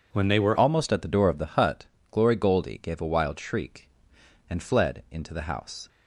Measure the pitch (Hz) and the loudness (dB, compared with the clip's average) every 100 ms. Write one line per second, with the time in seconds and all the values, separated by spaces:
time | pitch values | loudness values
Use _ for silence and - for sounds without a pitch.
0 | _ 104 101 107 101 110 135 160 - 104 | _ 0 2 4 4 4 4 2 0 -2
1 | 82 101 95 76 78 - 95 - - _ | 0 2 2 2 -2 0 0 -2 -16 _
2 | _ 107 113 113 101 92 67 - - 80 | _ 0 2 2 2 2 -2 -10 -8 -6
3 | 80 80 76 73 - 113 69 - _ _ | -2 0 0 -4 -6 -6 -6 -14 _ _
4 | _ _ - _ _ 90 - 123 78 - | _ _ -20 _ _ -8 0 2 2 -2
5 | - 82 73 80 78 65 - - - _ | -12 -12 -8 -8 -6 -8 -8 -18 -18 _